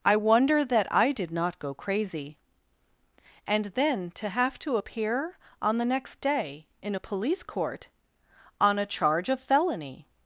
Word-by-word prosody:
I 205 - +6
wonder 245 +8 +5
that 230 -6 +2
I 260 - +5
did 190 - -5
not 170 +1 -2
go 140 -1 -6
crazy! 165 -4 -4 1.1
And 210 0 +1
then 205 - 0
to 210 +4 -6
have 250 +6 +1
to 275 -7 -1
appear 230 - -2 0.2
on 215 +2 +2
the 235 - 0
next 260 +2 -2
day 155 - -2
in 205 0 -4
a 190 - -2
police 230 - -2
court, - - -5 0.7
on 205 0 +6
a 205 - 0
charge 170 -1 +1
of 265 -1 +1
felony! 265 - 0
215 Hz, 160 wpm, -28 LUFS, 185-260 Hz, 1.1 s, I